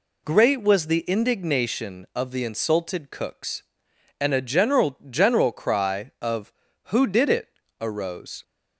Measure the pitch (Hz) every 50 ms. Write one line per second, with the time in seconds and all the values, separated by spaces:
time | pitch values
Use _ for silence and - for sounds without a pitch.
0 | _ _ _ _ _ - 156 202 226 269 285 254 208 208 202 185 156 156 165 170
1 | - - 185 214 233 247 240 196 180 165 147 127 123 113 - - 117 101 92 92
2 | 92 _ _ 120 131 127 123 127 123 113 110 - - - 160 170 165 - - 170
3 | 143 _ - - 113 80 _ _ - - - - _ _ _ _ _ _ _ _
4 | _ _ _ _ 143 147 143 131 127 120 123 160 208 254 285 269 190 147 135 _
5 | - 139 117 135 185 233 254 208 143 123 - - - 127 110 101 98 95 95 101
6 | 110 139 _ _ - 117 117 110 101 _ _ _ _ _ _ _ _ - - 240
7 | 269 214 175 220 277 294 - - - _ _ _ _ _ _ _ 117 113 104 104
8 | 98 92 90 92 - - - - - _ _ _ _ _ _